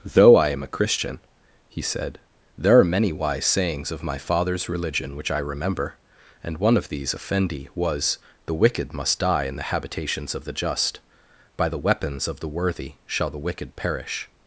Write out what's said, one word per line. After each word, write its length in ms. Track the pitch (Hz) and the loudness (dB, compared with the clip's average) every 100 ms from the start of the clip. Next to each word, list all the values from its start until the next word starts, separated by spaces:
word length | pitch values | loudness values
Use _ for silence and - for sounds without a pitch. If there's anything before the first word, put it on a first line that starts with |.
"Though 300 | 95 92 107 | 4 10 12
I 140 | 107 76 | 10 8
am 140 | 71 | -2
a 100 | 69 | -6
Christian," 460 | - - - - - _ _ _ _ _ | -2 -2 0 -4 -8 _ _ _ _ _
he 140 | 80 | -8
said, 360 | - - 73 - _ _ _ - | -6 -4 -6 -8 _ _ _ -2
"there 220 | 95 120 | 6 6
are 60 | 90 | 6
many 260 | 90 104 | 2 0
wise 340 | 76 76 71 - | 0 -2 -2 -2
sayings 460 | - 90 73 71 | 0 0 -2 -6
of 100 | 80 | -6
my 160 | 80 71 | -6 -6
father's 520 | - 85 90 90 - | -2 0 0 -2 -4
religion 440 | 85 85 - 69 | -4 -4 -4 -6
which 160 | 71 - | -8 -4
I 100 | 73 | -2
remember. 580 | 73 71 90 73 71 - _ - - - | -2 -2 -2 -2 -4 -8 _ -20 -20 -12
And 160 | - 80 | -8 0
one 200 | 104 117 | 2 2
of 100 | - | 0
these, 260 | 73 67 | -6 -4
Effendi, 540 | - - 98 92 76 71 - | -6 -2 0 0 -2 -8 -2
was, 420 | 87 73 - - - _ - | -2 0 -2 -4 -12 _ -6
'the 80 | |
wicked 400 | 82 117 - 71 | 2 2 2 -6
must 260 | 71 71 - | -4 -4 -2
die 240 | 92 80 | 0 0
in 140 | 67 69 | -2 -6
the 120 | - | -4
habitations 640 | 78 - - 78 - 73 | -4 -4 -6 -6 -6 -6
of 120 | 71 | -6
the 80 | 76 | -6
just, 480 | 71 85 - - - _ _ _ - _ - | -4 -4 -2 -4 -6 _ _ _ -20 _ -4
by 120 | 82 | -2
the 140 | 76 | 0
weapons 460 | 85 107 76 69 - | -2 -2 -4 -6 -8
of 100 | 76 | -6
the 100 | 78 | -8
worthy 460 | 76 90 82 69 - - | -4 -4 -4 -10 -14 -10
shall 240 | - 76 | -4 -4
the 120 | 73 | -4
wicked 320 | 78 87 71 | -6 -6 -12
perish.' 560 | - 87 71 67 - - _ | -6 -4 -4 -6 -10 -12 _